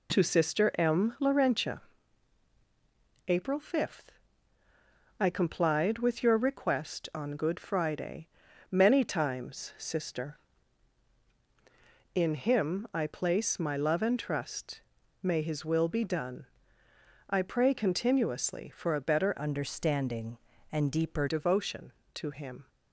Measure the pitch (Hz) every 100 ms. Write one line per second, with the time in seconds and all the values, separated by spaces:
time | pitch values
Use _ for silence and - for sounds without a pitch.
0 | _ - 170 170 165 - 214 - 165 160
1 | 220 - 277 277 262 233 147 - - _
2 | _ _ _ _ _ _ _ _ _ _
3 | _ _ - 180 180 294 - 320 - -
4 | - _ _ _ _ _ _ _ _ _
5 | _ _ 190 - 170 - 165 151 175 226
6 | 240 240 240 220 254 269 - 139 156 -
7 | - 156 147 147 156 170 - 190 160 151
8 | - 139 160 _ _ - - 185 190 277
9 | 247 180 147 127 131 - - - - 156
10 | - - 139 147 _ _ _ _ _ _
11 | _ _ _ _ _ _ _ _ - _
12 | _ 180 165 151 214 247 151 190 226 165
13 | 156 - 180 185 - - 160 143 151 170
14 | 220 247 - 147 120 - - - _ _
15 | _ _ 185 165 156 147 156 160 170 226
16 | 214 170 127 127 135 _ _ _ _ _
17 | _ _ - 190 185 - 254 262 208 180
18 | 240 269 180 123 - - - - 170 151
19 | 151 156 190 - 151 143 139 - 160 143
20 | 135 117 113 117 _ _ - 156 143 151
21 | 160 - 143 156 175 196 - - 127 _
22 | _ - 151 139 139 127 135 _ _